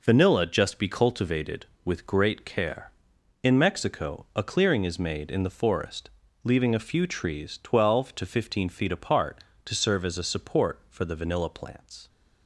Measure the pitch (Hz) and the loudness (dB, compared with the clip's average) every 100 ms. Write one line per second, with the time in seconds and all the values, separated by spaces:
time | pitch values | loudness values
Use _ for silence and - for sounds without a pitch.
0 | - 117 190 120 85 - 98 - 101 - | 6 6 8 4 2 2 0 0 -4 2
1 | 120 120 87 80 76 78 - _ 90 87 | 0 2 -2 -2 -4 -10 -14 _ -4 -4
2 | - 98 104 - - - 85 - - _ | -2 0 2 -2 -8 -4 -4 -6 -14 _
3 | _ _ _ _ 131 127 180 - 98 - | _ _ _ _ 2 4 4 0 -6 -4
4 | 76 - - - - - 190 127 92 85 | -8 -8 -6 -6 -2 2 2 2 0 -2
5 | 85 76 73 95 92 - 113 87 - - | -4 -4 -4 -2 -2 0 0 0 -4 -12
6 | - - _ _ 117 127 123 113 - 165 | -18 -20 _ _ 0 2 2 0 -2 -2
7 | 180 - 87 76 78 - - 117 107 117 | -2 -4 -6 -6 -10 -14 0 4 4 4
8 | 135 - - 117 - 107 92 - 98 87 | 0 -10 -4 -4 -2 -2 -2 -2 -4 -4
9 | - 143 80 - - _ - 110 113 98 | 0 0 0 -8 -20 _ -10 -2 0 0
10 | 90 82 85 - - 160 98 - _ - | -2 -4 -6 -8 -2 0 0 -4 _ -8
11 | 85 80 85 87 82 - - 76 _ - | -6 -4 -4 -2 -4 -8 -16 -16 _ -20
12 | - _ _ _ | -20 _ _ _